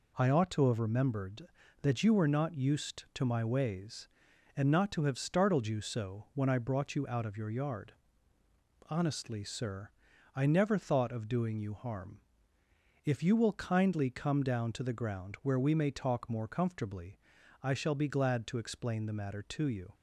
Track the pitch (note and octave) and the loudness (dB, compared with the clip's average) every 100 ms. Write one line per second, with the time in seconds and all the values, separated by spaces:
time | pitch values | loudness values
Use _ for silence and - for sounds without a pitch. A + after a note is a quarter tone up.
0 | _ - B2+ D3 F#3 - C3 A2+ A2+ A#2+ | _ 0 4 4 2 4 4 4 2 2
1 | C3+ A2 F#2+ G#2+ E3+ _ - _ C#3+ B2+ | 2 0 -6 -10 -18 _ -20 _ 0 4
2 | G#3+ G#3+ D3+ D3 D#3+ D#3+ C3 D3 - - | 4 6 4 4 0 0 0 0 -2 -12
3 | - - C3 A#2 A2+ C3 C3 F#2+ G2+ - | -16 -2 0 2 2 0 0 -4 -10 -16
4 | - _ _ _ _ - C#3 D#3+ G3 - | -18 _ _ _ _ 0 4 4 2 0
5 | D3 B2+ - F3+ G3+ E3 G#2+ G#2+ - B2 | -2 -2 -2 2 4 4 0 -4 -4 -6
6 | G2 G2+ - C#3 C3+ B2+ A#2 C3 C#3+ D3 | -6 -10 -8 0 2 2 0 -2 -2 -4
7 | C3+ A#2+ A2 G2+ G#2+ A#2 C#3+ G#2+ G2 _ | -2 -4 -4 -6 -6 -4 -4 -6 -10 _
8 | _ _ _ _ _ _ _ _ - D#3 | _ _ _ _ _ _ _ _ -6 -2
9 | F3 - - G#2+ G2+ - A2 F#2+ G#2+ _ | 0 -2 -6 -8 -8 -6 -6 -6 -12 _
10 | _ _ - - C#3+ E3 G#3 G#3 - C#3+ | _ _ -12 0 4 4 4 0 2 2
11 | A#2+ B2 G#2+ A#2+ A2+ A2 G#2 G#2 B2 G#2 | 2 -4 -2 0 0 -2 -6 -6 -8 -8
12 | F#2+ - _ _ _ _ _ _ _ _ | -10 -16 _ _ _ _ _ _ _ _
13 | - C#3 E3 A3+ A3+ - - F#3 F#3+ D#3+ | -2 0 2 4 4 0 0 4 4 2
14 | C3 - D3 C#3+ C3 B2 A#2 - B2+ A2+ | 0 0 0 2 2 0 -2 -2 -4 -2
15 | A#2 F#2+ F#2 G2+ C#3 C3 C3+ D#3+ D3 - | -4 -4 -8 -6 -2 2 2 2 0 -2
16 | C3 A#2+ - A2+ A2 - F3+ - G#2+ G2 | -2 -2 -2 -4 -4 -2 -2 -2 -6 -6
17 | F2 - _ _ - - C3 C3+ E3 C#3+ | -10 -16 _ _ -20 -8 -2 0 0 0
18 | D3 C#3 C3 B2 A2+ A#2+ A2 - B2 A2 | 0 2 2 0 -2 -6 -6 -6 -4 -2
19 | A2 G#2+ G2+ G2+ - - D3 G#2 F2+ - | -2 -4 -6 -8 -10 -4 -2 -4 -10 -18